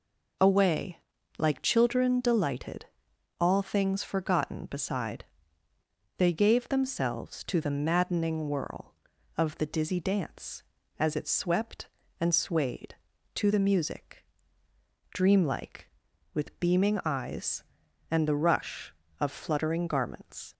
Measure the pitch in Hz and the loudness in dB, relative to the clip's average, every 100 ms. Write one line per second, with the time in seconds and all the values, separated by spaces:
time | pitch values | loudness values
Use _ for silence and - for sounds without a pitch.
0 | _ _ _ _ 196 196 196 151 190 - | _ _ _ _ 4 6 4 2 -4 -12
1 | _ _ _ - 156 151 - 226 240 254 | _ _ _ -2 0 0 0 2 4 2
2 | 254 247 247 233 151 135 - - - _ | 0 2 2 2 0 -2 -8 -12 -14 _
3 | _ _ _ _ 175 196 190 202 190 190 | _ _ _ _ 2 2 0 0 0 -2
4 | - 196 185 175 - - - 143 - 131 | -4 -4 0 0 0 -6 -8 -8 -4 -4
5 | 113 120 - _ _ _ _ _ _ _ | -4 -8 -14 _ _ _ _ _ _ _
6 | _ - 180 165 208 240 - 269 262 - | _ 2 2 4 4 4 2 0 0 0
7 | 131 120 - - - 165 147 143 151 175 | -2 -2 -8 -12 -2 0 0 -2 2 2
8 | 180 175 165 160 151 143 - - - _ | 2 0 0 -2 -2 -4 -4 -10 -14 _
9 | _ _ _ - 160 - 151 160 156 180 | _ _ _ -2 -2 0 -2 -2 -2 -2
10 | - 208 - - - - _ _ _ _ | 0 -2 -4 -10 -16 -16 _ _ _ _
11 | 156 147 - - 180 175 226 - - _ | -2 0 -4 -4 0 -2 -2 -12 -16 _
12 | _ _ 170 - - 165 131 120 - - | _ _ 0 0 0 0 0 -4 -12 -18
13 | _ _ _ - 202 202 196 196 151 - | _ _ _ 0 2 2 2 2 0 -8
14 | _ - _ _ _ _ _ _ _ _ | _ -20 _ _ _ _ _ _ _ _
15 | _ - 185 202 156 123 - - - _ | _ 0 4 6 4 -2 -6 -16 -20 _
16 | _ _ _ 156 147 _ 175 180 202 208 | _ _ _ -6 -6 _ 2 4 2 0
17 | 160 135 123 156 - - _ _ _ _ | -2 -4 -4 -6 -6 -8 _ _ _ _
18 | _ 165 151 147 170 147 - - - _ | _ 0 2 2 2 0 -2 -14 -16 _
19 | _ _ 143 - - 147 156 165 175 143 | _ _ -4 -4 -2 0 0 -2 0 -2
20 | 110 60 - - - | -2 -8 -16 -16 -16